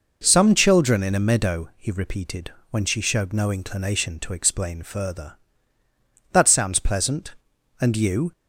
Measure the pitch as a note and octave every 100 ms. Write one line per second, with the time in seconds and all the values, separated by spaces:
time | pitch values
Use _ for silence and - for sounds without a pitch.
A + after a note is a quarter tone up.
0 | _ _ - F3 G#3 G3 - F#3 C3 G#2+
1 | F#2+ G2 G#2 A2+ G2 E2 E2 _ - F#2
2 | F#2 G2+ F2+ F2+ E2+ - _ A2 G2 A2+
3 | - A2+ F#2+ G#2+ G2+ G2 F#2 G2 F#2+ G#2
4 | - D#2+ - F2 - - F2+ E2 - G2+
5 | G2 F2 D2 - _ _ _ _ _ _
6 | _ _ _ F#3 - - F#2+ F#2 - G2
7 | - D3+ - - _ _ _ _ B2 A2
8 | G#2+ F#2+ E3+ _